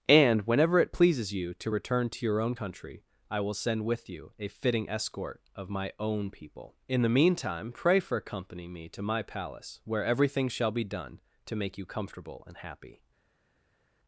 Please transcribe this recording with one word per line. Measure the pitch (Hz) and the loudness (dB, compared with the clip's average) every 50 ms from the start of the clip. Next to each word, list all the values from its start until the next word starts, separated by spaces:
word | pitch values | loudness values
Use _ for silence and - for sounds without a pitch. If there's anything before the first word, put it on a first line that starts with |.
| _ - | _ 8
"And, | 143 156 147 123 113 107 95 | 8 8 10 8 6 4 4
whenever | 110 117 131 156 170 175 180 | 4 4 4 6 6 6 4
it | - - | 4 2
pleases | - - 175 180 156 127 110 92 | 6 6 6 6 6 2 -2 -2
you | 98 95 87 87 90 | -2 -4 -4 -4 -6
to | _ - 117 | _ -2 -2
return | 107 101 - - 123 123 120 117 | -2 -2 0 0 0 2 2 0
to | - - 120 | -2 -2 0
your | 110 104 107 | 0 2 2
own | 110 120 | 0 0
country, | 123 - 113 95 85 - - 76 67 - _ _ _ _ _ _ | -2 -4 -6 -8 -8 -10 -12 -14 -14 -14 _ _ _ _ _ _
I | 104 104 | -4 -2
will | 101 101 104 | -2 -2 -4
send | - - 120 113 110 107 | -2 -2 -2 -2 0 0
with | 110 117 - - - | -2 -2 -2 -4 -12
you | 90 78 69 - _ - | -12 -10 -12 -14 _ -8
a | 104 101 | -8 -8
fitting | - _ - 127 117 113 107 | -8 _ 0 0 0 0 -2
escort | - 101 107 - - - 101 90 73 - - _ _ _ | -2 -4 -6 -6 -6 -6 -6 -6 -6 -8 -12 _ _ _
of | - 95 92 | -12 -8 -4
my | 101 98 95 98 - - | -4 -4 -4 -4 -4 -4
own | 110 110 107 104 101 95 | -2 -2 0 0 -2 -4
people. | - - 76 73 _ 64 58 55 _ _ _ | -8 -12 -18 -16 _ -16 -16 -16 _ _ _
In | - 131 127 | -2 0 2
the | 120 113 | 2 4
meantime, | 117 131 156 180 180 - - 107 85 82 92 117 | 4 6 6 4 4 2 -2 -6 -6 -6 -8 -10
pray | 127 - - 170 185 196 | -12 -2 2 2 2 2
for | - - 123 | 2 0 -4
accompany | 110 - - - 98 90 _ 90 87 85 | -4 -4 -6 -8 -8 -8 _ -10 -10 -10
me | 87 90 85 82 82 | -10 -10 -10 -10 -10
to | - - | -8 -6
my | 101 104 110 113 110 | -4 -2 -2 -2 -4
palace, | - - 104 90 78 62 53 - - - - _ | -6 -8 -8 -8 -8 -10 -12 -14 -16 -18 -16 _
where | 107 110 107 90 | -4 -2 0 0
everything | 107 120 123 143 135 - 139 135 127 | 0 2 2 2 2 2 0 -2 -2
shall | - - 120 110 | 0 0 -2 0
be | 107 117 110 | 0 0 -2
done | 98 - 92 73 64 62 - _ _ _ _ _ | -2 -4 -6 -6 -10 -14 -18 _ _ _ _ _
to | - 117 | -6 -4
make | 107 101 98 - | -4 -4 -4 -4
you | - 95 | -8 -12
comfortable | - - 113 101 92 - 95 82 78 71 - - | -6 -6 -6 -6 -6 -8 -12 -12 -12 -14 -14 -14
and | - 87 | -16 -16
happy." | - - 85 73 _ - 62 55 _ _ _ _ _ _ _ _ _ _ _ _ _ _ _ _ _ _ _ _ _ _ | -14 -12 -12 -12 _ -16 -20 -20 _ _ _ _ _ _ _ _ _ _ _ _ _ _ _ _ _ _ _ _ _ _